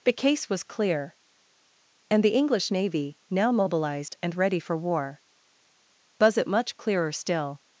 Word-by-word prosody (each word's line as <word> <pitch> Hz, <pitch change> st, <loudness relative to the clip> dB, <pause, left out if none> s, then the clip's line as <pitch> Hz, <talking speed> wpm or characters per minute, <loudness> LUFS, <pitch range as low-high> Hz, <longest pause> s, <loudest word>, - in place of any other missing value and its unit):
The 245 Hz, -, +4 dB
case 280 Hz, +5 st, +1 dB
was 190 Hz, -4 st, -2 dB
clear; 170 Hz, -10 st, -2 dB, 0.9 s
and 215 Hz, 0 st, +4 dB
the 215 Hz, +1 st, +4 dB
English 255 Hz, -8 st, +2 dB
navy, 165 Hz, -7 st, -2 dB
now 200 Hz, +6 st, +2 dB
mobilized 160 Hz, -9 st, -1 dB
and 175 Hz, -1 st, -4 dB
ready 185 Hz, 0 st, +2 dB
for 170 Hz, +1 st, -4 dB
war, 160 Hz, -4 st, -3 dB, 1.0 s
buzz 215 Hz, -1 st, +6 dB
it -, -, 0 dB
much 230 Hz, +6 st, 0 dB
clearer 180 Hz, -8 st, -1 dB
still. 150 Hz, -3 st, -3 dB
185 Hz, 145 wpm, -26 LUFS, 155-215 Hz, 1.0 s, buzz